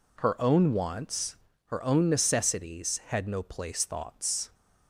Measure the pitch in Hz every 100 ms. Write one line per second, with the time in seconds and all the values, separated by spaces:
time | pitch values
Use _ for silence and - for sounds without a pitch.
0 | _ - 117 - 123 160 175 104 87 92
1 | 156 - - - _ _ _ 113 127 143
2 | 170 147 - 120 - 98 85 85 - -
3 | - 110 98 101 92 - 87 - - 80
4 | 76 _ - - - _ _ _